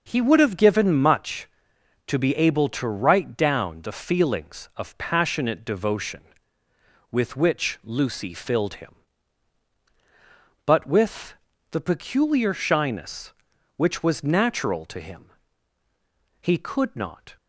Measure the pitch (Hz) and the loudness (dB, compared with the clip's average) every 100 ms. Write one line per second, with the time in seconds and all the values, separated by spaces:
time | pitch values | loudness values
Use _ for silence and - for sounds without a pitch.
0 | - 240 240 311 294 185 214 202 196 147 | -2 0 4 6 4 6 6 6 2 4
1 | 147 139 - - - _ _ _ _ _ | 4 4 0 -12 -14 _ _ _ _ _
2 | - 139 135 139 160 147 143 - 123 101 | -4 0 0 2 2 2 -2 -2 -4 0
3 | 127 190 131 117 147 135 92 80 92 - | 4 4 0 -2 0 0 -2 -6 -10 -12
4 | - 175 160 95 78 - - - 101 - | -4 0 2 0 -6 -18 -16 -12 -12 -10
5 | - 170 170 - 120 95 113 101 104 104 | -2 0 0 -2 -4 -4 -6 -2 -2 -2
6 | - - _ _ _ _ _ _ _ _ | -6 -12 _ _ _ _ _ _ _ _
7 | _ 120 120 131 170 - - - 113 120 | _ -2 -2 0 0 0 -6 -8 -8 -2
8 | 135 - 95 85 - 117 101 - - _ | -2 -4 -10 -10 -2 -2 -2 -6 -18 _
9 | _ _ _ _ _ _ _ _ _ _ | _ _ _ _ _ _ _ _ _ _
10 | _ _ _ - _ _ - 156 - 175 | _ _ _ -20 _ _ 2 2 4 2
11 | 220 - - - _ _ _ 170 165 165 | 2 -4 -18 -20 _ _ _ -6 -2 -4
12 | - 262 302 294 220 180 - 156 147 101 | -2 0 2 2 0 -2 0 2 2 -4
13 | - - - _ _ _ _ - 170 - | -8 -14 -16 _ _ _ _ -2 -2 2
14 | 165 151 143 175 233 - 117 87 80 92 | -2 0 0 0 0 -2 -4 -4 -6 -12
15 | 82 85 - _ _ _ _ _ _ _ | -12 -16 -20 _ _ _ _ _ _ _
16 | _ _ _ _ - 170 - - 262 - | _ _ _ _ -2 -2 -2 -4 -4 -4
17 | 92 78 - - | -8 -8 -20 -20